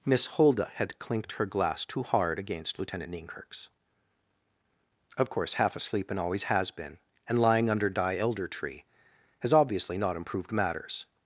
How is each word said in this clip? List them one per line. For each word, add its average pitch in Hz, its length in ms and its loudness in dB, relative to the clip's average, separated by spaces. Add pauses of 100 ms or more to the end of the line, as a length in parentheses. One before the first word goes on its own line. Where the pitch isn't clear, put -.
Miss 131 220 4
Hulda 135 500 4
had - 220 -4
clinked - 360 -4
her 110 120 0
glass 92 400 0
too - 180 -6
hard 87 360 2
against 95 400 -6
Lieutenant 87 320 -6
Nienkerk's. - 580 -12 (1500)
"Of 127 120 4
course, - 260 -2
half 107 200 2
asleep - 340 -4
and 98 100 -4
always 90 240 -2
has 95 280 2
been, 73 260 -12 (300)
and 120 120 2
lying 113 300 6
under 107 200 2
die 92 280 0
elder 101 300 -2
tree 71 380 -8 (540)
has 127 140 2
obviously 117 440 2
not 95 180 -2
improved 87 360 -6
matters. 98 540 -2 (200)